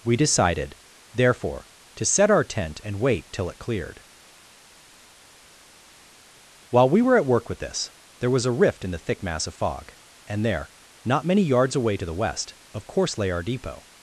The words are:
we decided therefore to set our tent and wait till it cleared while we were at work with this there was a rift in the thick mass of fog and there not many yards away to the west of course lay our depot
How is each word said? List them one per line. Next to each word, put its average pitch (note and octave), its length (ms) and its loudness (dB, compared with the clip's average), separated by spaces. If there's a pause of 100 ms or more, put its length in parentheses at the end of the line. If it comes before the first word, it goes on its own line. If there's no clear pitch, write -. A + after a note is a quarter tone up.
we A#2 140 2
decided F2+ 580 2 (380)
therefore A#2 540 0 (280)
to A2 100 -6
set G3+ 260 2
our F3 120 4
tent D#2+ 400 -6
and G2+ 160 -8
wait G#2+ 320 -2
till F2+ 180 -6
it - 100 -14
cleared - 440 -8 (2750)
while B2+ 180 6
we F#3 120 4
were B3 180 4
at F3 80 4
work A#2+ 240 2
with F2+ 100 -8
this - 320 -8 (300)
there B2 100 0
was B2+ 140 0
a B2+ 60 0
rift C3 340 0
in F#2 60 -4
the F2 80 -6
thick - 240 -6
mass E2 240 -6
of E2+ 80 -12
fog - 380 -6 (340)
and G#2 180 -4
there E2+ 260 -2 (320)
not C#3 220 0
many F#3+ 180 2
yards B2+ 320 2
away A2+ 220 0
to G2 80 -6
the E2 100 -6
west F#2+ 400 -6 (180)
of G#2 140 -12
course - 300 -2
lay G2 140 0
our F2 120 -2
depot E2+ 460 -8 (140)